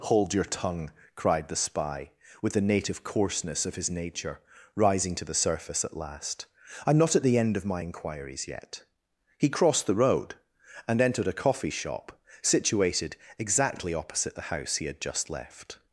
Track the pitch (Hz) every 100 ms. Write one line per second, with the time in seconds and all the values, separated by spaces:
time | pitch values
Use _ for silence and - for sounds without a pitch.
0 | - 113 92 98 85 - 92 85 76 -
1 | - - 98 80 73 82 - 87 76 71
2 | 71 _ - - 107 104 101 101 - 92
3 | - 113 98 - 85 73 95 92 87 87
4 | 85 - 82 71 _ - - 101 104 98
5 | 92 85 - - 92 80 - 73 - 80
6 | 78 73 - - - _ - - - 151
7 | 160 - 131 120 113 101 95 90 85 -
8 | 82 73 69 67 - 65 - - _ _
9 | _ _ _ _ 147 - 170 131 - 98
10 | 127 80 - - _ _ - - - 113
11 | 127 120 95 - 143 - 80 - 78 60
12 | - - _ - - 156 - 107 92 -
13 | 78 - - - 104 135 135 - 87 80
14 | 76 - - - - 80 64 - 76 71
15 | 71 - - 76 - - - - _